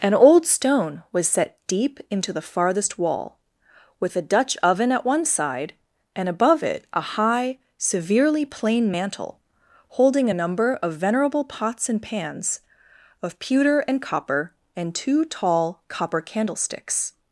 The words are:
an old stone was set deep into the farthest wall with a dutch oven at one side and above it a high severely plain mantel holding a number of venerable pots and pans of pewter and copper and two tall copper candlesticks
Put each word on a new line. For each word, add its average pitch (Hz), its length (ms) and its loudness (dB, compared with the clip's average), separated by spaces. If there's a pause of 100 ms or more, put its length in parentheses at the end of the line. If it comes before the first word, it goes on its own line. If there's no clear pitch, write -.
an 202 140 2
old 320 320 8
stone 175 640 0
was 175 160 0
set - 400 -2
deep 233 320 -2 (100)
into 196 240 -4
the 156 80 -4
farthest 185 560 -2
wall 160 420 -4 (600)
with 180 160 -4
a 180 60 0
dutch 214 420 0
oven 185 280 2
at 254 140 -2
one 302 200 0
side 143 480 -4 (420)
and 185 120 -4
above 240 360 2
it 98 280 -4
a 170 100 -2
high 240 580 -2 (180)
severely 247 680 2
plain 233 480 0
mantel 180 500 -6 (540)
holding 262 360 4
a 208 40 2
number 180 500 0
of 170 120 -2
venerable 269 500 0
pots 233 460 -6
and 220 120 -2
pans 165 580 -8 (600)
of 175 180 -8
pewter 285 400 2
and 269 220 -2
copper 151 520 -4 (220)
and 170 180 -6
two 302 320 0
tall 170 600 0
copper 165 340 -4
candlesticks - 920 -6 (180)